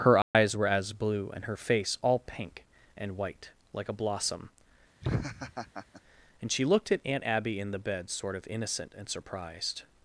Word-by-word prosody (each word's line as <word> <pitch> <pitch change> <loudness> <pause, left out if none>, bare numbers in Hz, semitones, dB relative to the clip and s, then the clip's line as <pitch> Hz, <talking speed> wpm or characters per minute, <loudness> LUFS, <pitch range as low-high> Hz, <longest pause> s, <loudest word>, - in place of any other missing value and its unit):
Her 125 -2 +10
eyes 110 -1 +6
were 105 - +3
as 100 +1 +2
blue 105 -2 -1
and - - -8
her 110 -2 -3
face 105 -2 +2
all 125 -1 +4
pink - - -10 0.3
and 100 -2 -7
white 100 -5 -6 0.2
like - - -6
a - - -3
blossom, 105 -1 -1 1.9
and 115 - -3
she 130 - +4
looked 205 +7 +4
at 200 - +5
Aunt 135 0 -1
Abby 110 -2 +1
in 100 0 -5
the 100 - -4
bed 95 -1 -4
sort 95 -1 -3
of 95 - -10
innocent 110 -2 -3
and - - -12
surprised. - - -5
105 Hz, 175 wpm, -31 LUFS, 100-115 Hz, 1.9 s, Her